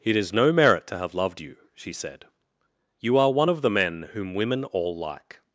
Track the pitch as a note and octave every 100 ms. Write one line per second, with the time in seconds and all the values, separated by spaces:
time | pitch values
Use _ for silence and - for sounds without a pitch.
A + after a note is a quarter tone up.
0 | A2+ G#2+ F2+ G#2 C#3 E3 C#3+ F2 - F#2
1 | F2+ F2+ F#2 F2+ C#3+ C3 _ - G2 D#2+
2 | D#2 C#2 - _ _ _ _ _ _ _
3 | A2+ C3+ C3+ C3+ D#3 E3 C3+ G2+ F2+ E2
4 | D#2+ A2 F#2+ F#2+ A2+ B2+ C3+ F#2+ F2 E2+
5 | D#2 C#2+ _ - _